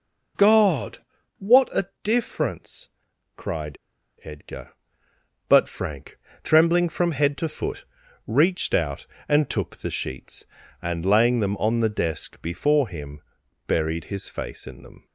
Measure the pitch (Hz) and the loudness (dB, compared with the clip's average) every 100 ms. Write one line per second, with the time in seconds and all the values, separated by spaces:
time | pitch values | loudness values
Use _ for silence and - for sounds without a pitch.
0 | _ _ _ - 202 220 208 139 101 - | _ _ _ 4 6 6 4 2 -4 -10
1 | _ _ _ _ 190 254 262 202 - _ | _ _ _ _ 6 6 6 -2 -4 _
2 | - 233 - - 127 - - - - _ | 0 0 -2 -4 -2 -2 -12 -14 -14 _
3 | _ _ _ - - 82 78 73 _ _ | _ _ _ -10 -6 -4 -4 -10 _ _
4 | _ _ 80 76 - 65 64 _ _ _ | _ _ -14 -14 -10 -12 -12 _ _ _
5 | _ _ _ _ _ 135 - - 85 71 | _ _ _ _ _ 4 4 -8 -6 -6
6 | - - _ - - 156 165 175 175 - | -14 -20 _ -16 2 4 4 2 0 0
7 | 175 131 143 - 156 - 73 - - _ | -2 0 -2 -2 -6 -4 -6 -6 -14 _
8 | _ _ - 117 185 180 - 95 76 71 | _ _ -2 2 2 0 -2 0 0 -6
9 | - - - 151 147 - 87 - 87 - | -12 -20 0 0 2 -2 -4 -6 -6 -4
10 | - 65 - - - - - _ 87 85 | -6 -8 -14 -18 -18 -20 -20 _ -4 -2
11 | 87 107 120 123 101 101 107 117 110 104 | 2 4 4 2 0 0 0 2 0 0
12 | 82 78 - - 85 87 143 151 117 85 | -2 -2 -8 -6 -8 -2 2 2 0 -6
13 | 71 73 _ _ _ _ - 85 80 82 | -8 -10 _ _ _ _ -2 0 0 -2
14 | - 98 - - 62 - - 62 60 50 | -4 -8 -6 -8 -8 -8 -12 -12 -16 -18
15 | _ | _